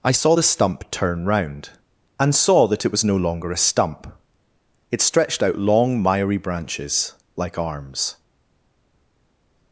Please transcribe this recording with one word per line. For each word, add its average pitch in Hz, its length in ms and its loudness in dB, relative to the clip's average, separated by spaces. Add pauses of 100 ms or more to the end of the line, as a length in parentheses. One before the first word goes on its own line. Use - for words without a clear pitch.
I 131 80 2
saw 160 240 4
the 170 100 4
stump - 480 0
turn 87 340 -2
round, 85 460 -2 (480)
and 143 160 2
saw 165 320 6
that 104 180 0
it 110 80 0
was - 140 -2
no 101 100 2
longer 85 380 -2
a 85 40 -4
stump; - 520 -2 (840)
it 113 100 -2
stretched - 400 0
out 98 160 0
long 110 460 2
miry 98 340 0
branches 82 760 -6 (240)
like 87 200 -6
arms. 73 600 -6 (1500)